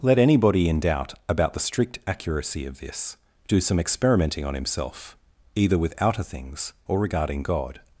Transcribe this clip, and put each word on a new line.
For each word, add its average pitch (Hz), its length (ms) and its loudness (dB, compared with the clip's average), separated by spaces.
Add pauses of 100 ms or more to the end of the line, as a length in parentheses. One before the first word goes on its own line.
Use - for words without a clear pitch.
Let 131 140 6
anybody 110 500 6
in 80 120 2
doubt 76 340 -2 (160)
about 85 240 0
the - 60 -6
strict - 480 -2
accuracy 78 580 -6
of 69 140 -12
this - 380 -12 (300)
do 98 140 4
some 90 180 0
experimenting 85 640 0
on 69 120 -6
himself, - 600 -8 (400)
either 98 220 4
with 82 240 0
outer 104 220 0
things 69 500 -12 (140)
or 98 120 0
regarding 76 440 -2
God. 69 380 -4 (200)